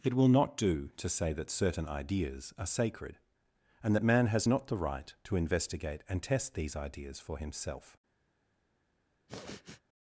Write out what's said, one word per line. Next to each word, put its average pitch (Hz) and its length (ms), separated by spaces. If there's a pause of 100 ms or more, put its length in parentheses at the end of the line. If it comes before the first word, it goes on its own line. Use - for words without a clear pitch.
It 123 120
will 131 140
not 131 280
do 76 400
to 92 120
say 82 240
that 76 180
certain 85 360
ideas 71 680
are - 80
sacred, - 540 (640)
and 107 120
that 104 100
man 117 240
has 107 200
not 123 220
the 117 100
right 71 360 (100)
to 95 140
investigate 80 720
and 92 160
test - 300
these 76 240
ideas 71 420
for 71 200
himself. 73 580 (2000)